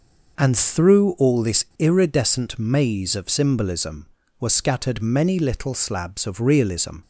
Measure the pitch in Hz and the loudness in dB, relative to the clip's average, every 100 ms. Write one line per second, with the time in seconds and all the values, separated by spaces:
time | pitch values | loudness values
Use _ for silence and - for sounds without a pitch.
0 | _ _ _ - 139 117 - - 175 202 | _ _ _ 0 0 2 -2 2 6 6
1 | 202 - 131 120 113 107 - - 156 180 | 4 2 2 2 0 -2 -4 -2 2 2
2 | 175 139 113 - 120 - 110 139 131 101 | 2 0 0 -2 -4 -4 -2 0 0 -2
3 | 92 101 92 - 143 123 98 85 80 76 | -4 -6 -4 -2 0 0 -2 -4 -8 -10
4 | 80 _ _ _ 120 - - 127 - 107 | -16 _ _ _ -2 -2 0 -2 -2 -2
5 | 110 131 175 185 139 117 135 127 - 95 | 0 0 0 0 -2 -2 -6 -6 -4 -6
6 | 87 - 110 90 117 147 107 85 - 90 | -6 -8 -8 -2 2 2 2 -2 -8 -8